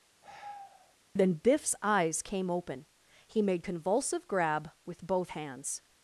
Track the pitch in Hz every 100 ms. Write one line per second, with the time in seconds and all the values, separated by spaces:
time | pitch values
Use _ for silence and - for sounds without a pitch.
0 | _ _ 807 807 831 831 - - - _
1 | _ 196 190 160 226 294 - - 202 202
2 | 165 160 - 196 185 175 - 131 - _
3 | _ - - 220 202 180 175 175 170 226
4 | 269 349 - 190 160 151 156 _ - 175
5 | 170 185 175 160 151 127 143 - _ _